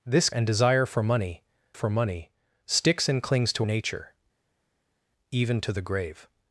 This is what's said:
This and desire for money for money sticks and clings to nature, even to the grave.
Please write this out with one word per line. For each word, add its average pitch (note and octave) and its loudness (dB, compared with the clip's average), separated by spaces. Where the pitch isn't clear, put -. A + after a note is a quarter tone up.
This C#3 2
and A#2 0
desire B2 4
for - -2
money G#2+ -2
for - -4
money G#2 -2
sticks - 2
and C3+ 2
clings B2 0
to A2 0
nature, - -4
even A#2+ 0
to A2+ -4
the G2 -4
grave. F2+ -6